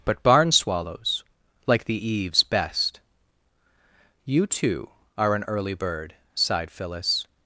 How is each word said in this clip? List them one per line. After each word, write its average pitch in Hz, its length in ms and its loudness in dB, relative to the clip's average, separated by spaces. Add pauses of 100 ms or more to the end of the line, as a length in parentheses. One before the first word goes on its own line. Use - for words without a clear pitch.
But - 180 -2
barn 147 280 6
swallows - 720 -2 (440)
like 120 180 2
the 110 220 -4
eaves 101 360 0
best." - 560 -2 (1300)
"You, 151 220 2
too, 87 420 -2 (280)
are 104 180 2
an 104 120 -4
early 101 260 -2
bird," 85 420 -6 (180)
sighed 85 380 -2
Phyllis. - 560 -4 (180)